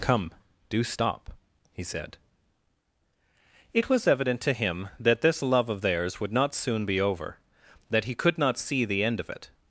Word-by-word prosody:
"Come, - - +1 0.4
do - - +1
stop!" - - -3 0.4
he - - -10
said. - - -8 1.6
It 230 -1 +3
was 260 -3 +2
evident 125 -3 +3
to 140 - +2
him 100 -5 -3
that 115 0 +4
this 160 0 +3
love 130 -3 +2
of 105 -3 -4
theirs 90 -3 -1
would 105 0 -5
not 140 +3 +2
soon 110 -5 -1
be 95 -1 0
over, 95 -5 -2 0.5
that 110 -1 +2
he 125 0 -5
could 170 +6 +2
not 135 -5 +2
see 135 -4 0
the 100 -3 0
end 115 0 0
of - - -7
it. - - -12
115 Hz, 180 wpm, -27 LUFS, 100-135 Hz, 1.6 s, that